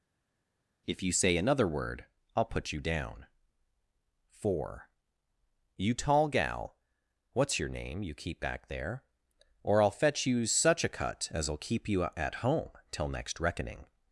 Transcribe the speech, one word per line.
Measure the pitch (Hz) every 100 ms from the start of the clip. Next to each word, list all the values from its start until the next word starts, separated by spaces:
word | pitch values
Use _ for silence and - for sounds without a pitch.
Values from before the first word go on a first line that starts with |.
| _ _ _ _ _ _ _ _ -
If | -
you | 92
say | - 95 85
another | 107 143 98
word, | 73 60 62 - _ _ -
I'll |
put | 113 - -
you | 76
down | 73 80 60 57 - _ _ _ _ _ _ _ _ _ _
four. | - 107 85 50 50 - _ _ _ _ _ _ _ _ -
You | 98
tall | 120 - 143 156
gal, | 131 67 60 52 _ _ _ _ _ _
what's | 117 143 -
your | 69
name, | 64 62 82
you | 95
keep | 76 87 76
back | 67 60 -
there, | 67 73 127 _ _ _ _ _ _
or | - 104
I'll | 104
fetch | - 151 143 131
you | 120
such | 113 - 160 170
a | -
cut | - 62 - -
as'll | - 73 76
keep | - 117 -
you | 95 85 -
at | 69 -
home | 120 151 - - _
till | - 143
next | 90 - -
reckoning. | 85 - 117 104 76 _ _